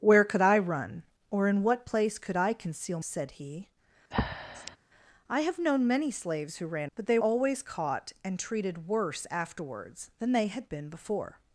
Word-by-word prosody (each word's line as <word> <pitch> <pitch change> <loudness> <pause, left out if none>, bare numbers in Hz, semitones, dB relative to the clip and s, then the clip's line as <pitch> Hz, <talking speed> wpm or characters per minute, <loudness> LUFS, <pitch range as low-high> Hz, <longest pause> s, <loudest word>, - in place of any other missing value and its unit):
"Where 210 -1 +10
could 205 -1 0
I 195 +3 +9
run, 170 -4 -2 0.3
or 200 -1 +2
in 200 0 +4
what 245 +3 +3
place 215 -1 +1
could 190 - -6
I 185 +5 +3
conceal?" 180 -4 -6
said 150 -3 -6
he. 150 +8 -11 1.6
"I 295 - +2
have 350 +2 -1
known 285 -7 +3
many 270 +4 +3
slaves 160 -6 -5
who 170 - -6
ran 150 -3 -4
but 225 - -9
they 235 +1 +5
always 250 +5 +2
caught - - -4
and 190 -1 -4
treated 190 -6 -4
worse 220 0 -1
afterwards 170 -4 -7
than 235 +2 0
they 225 -3 +4
had 235 +5 -7
been 150 -1 -8
before. 180 +5 -6
200 Hz, 170 wpm, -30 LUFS, 170-230 Hz, 1.6 s, Where